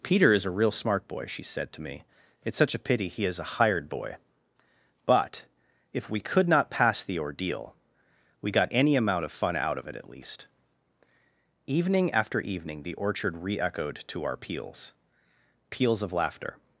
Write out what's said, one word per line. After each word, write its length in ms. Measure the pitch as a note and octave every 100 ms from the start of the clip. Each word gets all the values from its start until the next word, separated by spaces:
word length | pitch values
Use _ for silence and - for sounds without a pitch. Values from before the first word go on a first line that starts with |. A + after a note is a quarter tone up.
"Peter 300 | - F#3+ D3+
is 120 | G#2
a 60 | F#2+
real 200 | F2+ A2
smart 360 | - A#2 G2+ -
boy," 180 | D#2+ A#1+
she 160 | -
said 280 | - - D2
to 80 | -
me. 220 | D2 C#2+ - _ _ _
"It's 140 | A#2 -
such 160 | D3+
a 60 | -
pity 280 | - B2 F#2
he 180 | -
is 120 | F#2+ F2
a 200 | D2+ -
hired 300 | A2+ F2+ C#2+
boy." 300 | C2 G#1+ - _ _ _ _ _ _ _ _
But, 400 | - B2 B1+ - - _ _ _ _
if 160 | A#2+ -
we 100 | G#2+
could 280 | - F#3+ F3
not 240 | D#3 -
pass 320 | - A#2 G#2
the 160 | - E2+
ordeal, 560 | D2 D2 F2+ B1+ A1 _ _ _ _ _ _ _
we 80 | G#2+
got 200 | G2+ F#2
any 240 | A#2+ D3
amount 300 | C#3 G#2+ F2+
of 60 | D#2
fun 240 | - F#2
out 220 | E2 D#2 C2+
of 100 | D2+
it, 80 |
at 140 | A1+ -
least. 380 | C2 B1 - - _ _ _ _ _ _ _ _ _ _ _ -
Evening 440 | D3 F3 F#3+ F3+
after 300 | A2+ A2 A#2
evening 420 | - F2+ E2 D2+
the 120 | D2+
orchard 420 | - G2+ G2+ G2 E2
re 220 | F#2 G2+
echoed 440 | F2+ E2+ D2+ - -
to 160 | F2
our 140 | C#2+ B1
peals 560 | - D#2 G1+ - - _ _ _ _ _ _ _ _
peals 320 | - B2 A2
of 100 | G2
laughter. 460 | F2+ D#2+ - - - _ _